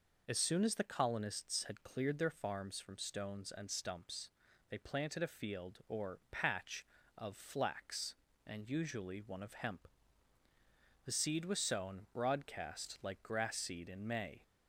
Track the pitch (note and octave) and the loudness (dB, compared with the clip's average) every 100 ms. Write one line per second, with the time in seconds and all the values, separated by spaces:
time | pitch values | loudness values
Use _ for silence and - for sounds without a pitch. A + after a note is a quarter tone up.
0 | _ _ - A#2+ - E3+ G#3+ - - - | _ _ 0 2 6 6 6 4 0 4
1 | B2 A#2 G#2 - - - - A2 - - | 4 4 0 -2 -2 -2 -2 -8 -6 0
2 | C3+ D3 E3 - G2+ G2 G2 - - - | 2 4 2 2 0 0 -2 -6 -8 -6
3 | - G2+ G2+ G2 F#2+ - G2+ - - F2+ | -4 -2 -2 -4 -8 -8 -4 -2 -2 -4
4 | - - - _ - - _ G#2 - C#3+ | -6 -8 -8 _ -20 -20 _ -8 -2 0
5 | D3+ E3 D#3+ - G#2+ G2 F2+ - - A2 | 0 0 -2 0 -2 -2 -4 -10 -4 -2
6 | G2 F2+ _ - D#3 F#2+ - - - - | -2 -4 _ 2 2 2 -4 -10 -10 -20
7 | - - A2 G2 - C#3 A#2 - - - | -20 -6 -6 -6 -8 2 2 2 -6 -4
8 | - - _ _ - G#2+ G#2+ D3 D#3+ A#2 | -4 -8 _ _ -10 -8 -2 0 0 -2
9 | F#2 G2 G#2+ F#2 G2+ - A#2+ F#2 - _ | -2 -6 -4 -6 -6 -2 -4 -4 -14 _
10 | _ _ _ _ _ _ - _ - _ | _ _ _ _ _ _ -20 _ -20 _
11 | - - D3+ D#3+ F3 G3+ - A2 F#2+ F#2+ | -2 2 2 2 2 0 2 2 0 -6
12 | G#2+ B2 B2 C#3+ - - D#2 - - - | -6 2 4 4 0 -4 -4 -4 -10 -4
13 | G2 F#2+ - A2 A2 - - F2 F2 F#2+ | -4 -4 0 2 2 0 -4 -4 -4 -4
14 | G#2+ A#2 F2+ - - _ | 0 0 -2 -8 -20 _